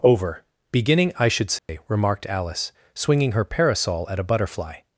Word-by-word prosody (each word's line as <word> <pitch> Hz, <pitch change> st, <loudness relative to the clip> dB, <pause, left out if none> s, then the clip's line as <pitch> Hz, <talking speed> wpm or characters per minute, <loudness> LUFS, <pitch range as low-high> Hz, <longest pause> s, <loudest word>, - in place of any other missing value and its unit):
'Over? 120 Hz, -7 st, +4 dB, 0.3 s
Beginning, 155 Hz, +9 st, +4 dB
I 120 Hz, -, +5 dB
should 115 Hz, -3 st, +1 dB
say,' 80 Hz, -1 st, -4 dB
remarked 100 Hz, -1 st, 0 dB
Alice, 90 Hz, -4 st, -4 dB, 0.2 s
swinging 140 Hz, -4 st, +2 dB
her 110 Hz, 0 st, +1 dB
parasol 90 Hz, -, +1 dB
at 95 Hz, 0 st, -5 dB
a -, -, -1 dB
butterfly. 100 Hz, -3 st, -3 dB
105 Hz, 155 wpm, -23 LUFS, 95-125 Hz, 0.3 s, I